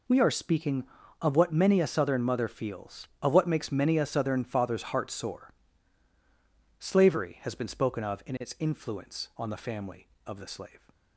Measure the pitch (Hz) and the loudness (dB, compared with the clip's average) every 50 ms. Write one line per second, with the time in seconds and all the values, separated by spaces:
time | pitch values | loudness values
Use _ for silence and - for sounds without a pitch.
0 | _ - 247 269 233 156 - - - - 170 151 - 151 135 131 120 - - - | _ 4 4 6 6 4 2 0 0 0 0 0 2 0 -2 -2 -4 -8 -18 -20
1 | - - - _ - 151 135 151 175 170 160 160 185 202 202 190 160 135 - 160 | -20 -20 -12 _ -2 2 4 4 4 4 4 4 4 6 6 4 2 2 2 0
2 | 143 139 135 123 120 123 127 117 120 107 - - 110 104 95 90 - - - - | 2 2 2 2 2 0 0 0 -2 -4 -4 -6 -6 -6 -6 -8 -14 -18 -18 -20
3 | - _ _ _ - 143 135 180 - 175 165 156 - - 143 135 143 160 165 156 | -20 _ _ _ -2 0 0 0 0 0 -2 -2 -2 -2 -2 0 2 2 2 0
4 | 147 - - 151 131 135 131 131 123 - - 135 123 120 117 107 - - - 131 | 0 0 -2 -2 -2 0 -2 -2 -4 -2 -2 -2 0 0 -2 -6 -6 -4 -4 -4
5 | 107 - - - - 107 90 - - - _ _ _ _ _ _ _ _ _ _ | -4 -4 -10 -8 -8 -8 -8 -10 -16 -20 _ _ _ _ _ _ _ _ _ _
6 | _ _ _ _ _ _ _ _ _ _ _ _ _ _ _ _ - - - 190 | _ _ _ _ _ _ _ _ _ _ _ _ _ _ _ _ -14 0 4 6
7 | 190 185 143 113 95 87 - - - 123 104 - 117 104 - - 139 127 - 117 | 6 6 6 4 -6 -6 -10 -8 -8 -8 -6 -6 -8 -8 0 0 0 0 0 -2
8 | 107 104 101 - - - 127 123 123 - - _ 160 156 147 - - 123 107 95 | -2 -2 -4 -6 -6 -8 -8 -6 -6 -10 -6 _ -2 -2 -2 -2 -6 -8 -8 -8
9 | 95 - - - - - _ - 117 110 104 - - 123 113 104 98 98 85 85 | -10 -12 -12 -12 -12 -12 _ -8 -6 -6 -6 -6 -6 -6 -6 -6 -6 -8 -10 -14
10 | - _ _ _ _ - 104 98 98 - - - 92 - - - _ _ _ _ | -20 _ _ _ _ -12 -10 -10 -12 -14 -12 -14 -14 -16 -16 -20 _ _ _ _
11 | _ _ _ | _ _ _